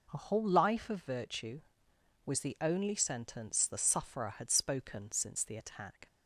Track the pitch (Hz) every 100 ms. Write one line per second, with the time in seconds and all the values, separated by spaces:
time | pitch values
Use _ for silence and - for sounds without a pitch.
0 | - 143 - 208 220 180 185 226 - 202
1 | - 127 113 - 113 139 - _ _ _
2 | _ _ - 139 139 - 160 180 202 208
3 | - 123 117 123 107 - - - - 170
4 | - - 107 - 117 - - 135 - 107
5 | 104 - 104 - - 110 - - 98 _
6 | - _